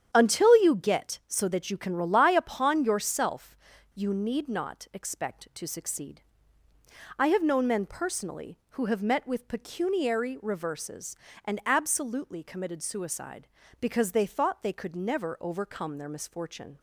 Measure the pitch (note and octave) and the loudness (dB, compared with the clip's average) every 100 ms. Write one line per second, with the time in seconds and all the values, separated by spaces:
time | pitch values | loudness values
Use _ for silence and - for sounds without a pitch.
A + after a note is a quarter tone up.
0 | _ A#3 A#3 - G#4+ A#4 F#4 G#3 G#3 F#3 | _ 4 6 6 10 10 8 4 2 0
1 | - - _ - F#3+ F3+ - G3 G3 F3 | -2 -14 _ -2 0 -2 -2 -6 -4 -2
2 | E3+ G#3+ D4+ F4+ - - C4+ D#4 A#3+ G#3 | 2 6 6 4 0 0 2 2 2 2
3 | - - A3 - - _ - - _ - | 0 -2 -2 -4 -14 _ -20 -20 _ -6
4 | G3+ G3 G#3 C4+ D4 G3 D3 - - G3 | -2 -2 -2 -2 -2 -4 -4 -10 -14 -12
5 | - - C3+ - - - E3+ - - - | -10 -6 -8 -8 -20 -12 -10 -8 -8 -8
6 | D3 C#3+ _ _ _ _ _ _ _ - | -10 -16 _ _ _ _ _ _ _ -20
7 | - - C#4+ G4 D#4 C4+ B3 A3 G3 - | -16 0 4 4 4 4 4 2 0 -4
8 | F4+ - F3+ D3+ - - _ - G#3+ G#3+ | -4 -4 -8 -10 -12 -16 _ -4 -2 0
9 | G#3 C4+ - B3 _ A#3 - - F4 F#4+ | 0 0 0 -6 _ -10 -10 -4 -2 0
10 | B3+ A3+ B3 C4 G#3+ F#3 E3 D3+ - - | 0 0 -2 -6 -6 -4 -4 -6 -10 -12
11 | - - - - - G#3 - C#4 D4+ - | -14 -16 -20 -12 -6 -4 2 0 2 -2
12 | C4 B3+ - E3+ D#3 F#3 F#3 E3+ - G#3 | -2 -6 -6 -12 -10 -8 -8 -6 -8 -6
13 | E3+ - C3+ B2+ - _ - - A#3+ A#3+ | -6 -8 -10 -14 -20 _ -20 -8 -2 0
14 | G#3 A3 G3+ - D#4 - G#3+ - F3 F3 | 2 2 0 0 0 0 -6 -6 -8 -6
15 | G3 C#4+ E3 - F3 E3+ G3+ - D#3+ C#3+ | -4 -4 -4 -6 -6 -6 -6 -6 -8 -6
16 | D3 D3+ - E3+ E3 - - C#3+ | -10 -10 -10 -8 -10 -10 -16 -16